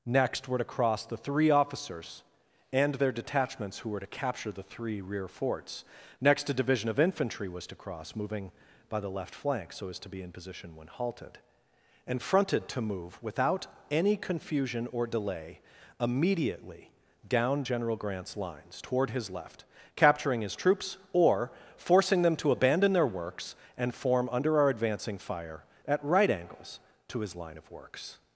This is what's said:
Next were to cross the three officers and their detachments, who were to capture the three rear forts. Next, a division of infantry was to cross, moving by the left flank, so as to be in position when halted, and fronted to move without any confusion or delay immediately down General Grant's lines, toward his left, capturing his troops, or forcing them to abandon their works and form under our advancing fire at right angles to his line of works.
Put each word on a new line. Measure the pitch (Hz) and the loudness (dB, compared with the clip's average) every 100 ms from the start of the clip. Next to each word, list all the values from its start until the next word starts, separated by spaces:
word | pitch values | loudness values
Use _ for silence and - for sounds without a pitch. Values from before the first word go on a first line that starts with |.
Next | 120 131 127 - - | 2 2 2 -2 -4
were | 127 | -2
to | |
cross | 120 - 117 107 | -2 2 2 2
the | - 113 | -4 -8
three | - 147 156 | -2 2 6
officers | 143 143 - - 85 - - _ _ _ _ _ | 6 4 -2 -8 -10 -12 -18 _ _ _ _ _
and | 131 143 | 2 2
their | 135 135 | 2 0
detachments, | 117 - 143 127 - 101 - | 0 0 0 0 -4 -8 -6
who | 113 | -6
were | 104 | -6
to | 95 | -6
capture | - 131 123 110 | -4 -4 -4 -6
the | 95 | -8
three | - - 117 104 | -12 -8 -6 -4
rear | 95 101 92 | -4 -6 -6
forts. | - 135 87 - - - - - - | -4 -4 -2 -6 -14 -14 -20 -20 2
Next, | 139 143 - | 4 4 2
a | |
division | 127 123 127 113 | 0 2 2 2
of | 107 | 4
infantry | 175 - 123 - 98 | 4 4 -4 -2 -6
was | 87 - | -6 -10
to | |
cross, | - - 82 78 | -12 -10 -10 -8
moving | 110 104 104 95 - - - _ | -6 -4 -4 -6 -14 -20 -20 _
by | 107 | -4
the | 98 | -2
left | 95 90 | -4 -6
flank, | - 143 123 85 | -4 -2 -2 -4
so | - 95 | -8 -8
as | 90 | -8
to | 92 | -10
be | 95 | -10
in | 90 | -10
position | 92 90 87 87 | -12 -12 -12 -14
when | 80 80 | -16 -16
halted, | - 120 - - - _ _ _ _ _ _ - | -6 -6 -6 -16 -16 _ _ _ _ _ _ -6
and | 127 | -6
fronted | - 190 196 123 - | 2 4 4 0 -2
to | 131 | -4
move | 110 98 87 - | -2 -4 -6 -8
without | 113 117 131 185 - - - | -6 0 2 0 -6 -18 -2
any | 151 196 | 2 2
confusion | 208 - 175 - 147 131 117 120 | 0 -2 -4 0 0 0 -2 -4
or | 120 | -2
delay | 117 113 101 87 80 85 _ - - _ | 0 0 -2 -4 -8 -16 _ -20 -20 _
immediately | 120 123 175 185 127 87 92 85 - _ _ _ 98 | 0 2 2 2 0 -2 -10 -16 -18 _ _ _ 0
down | 120 120 143 | 2 4 0
General | 127 120 117 110 | 0 -2 -2 -2
Grant's | 104 92 87 107 | -4 -6 -6 -6
lines, | 92 73 - - | -6 -8 -16 -18
toward | - 127 131 | -4 -2 0
his | 120 98 | -2 -6
left, | 92 80 - - - - | -10 -10 -18 -20 -20 -20
capturing | - 151 147 143 120 | 6 6 6 0 0
his | 104 | -2
troops, | - 180 202 - - - | 0 2 2 -2 -12 -2
or | 175 160 101 120 - - - | 4 6 4 -2 -8 -20 -16
forcing | - 185 190 185 | 6 6 6 4
them | 175 | 4
to | 160 151 | 2 2
abandon | 120 131 160 196 | 4 4 6 4
their | 190 139 | 4 2
works | 92 85 - - - - - | 0 -6 -8 -14 -14 -18 -4
and | 123 | -4
form | - 131 127 123 | -2 2 2 2
under | 123 151 151 | 0 2 4
our | 143 | 4
advancing | 117 110 104 - 98 | 2 0 -2 -4 -6
fire | - 87 82 80 _ _ - | -6 -6 -6 -12 _ _ -4
at | 147 | -2
right | 143 180 196 | 2 2 4
angles | 92 87 - - - _ _ - | 0 -4 -14 -16 -18 _ _ -10
to | 117 | -6
his | 104 | -6
line | 87 82 78 | -8 -10 -12
of | - | -16
works. | 80 - - - - _ | -18 -16 -16 -16 -18 _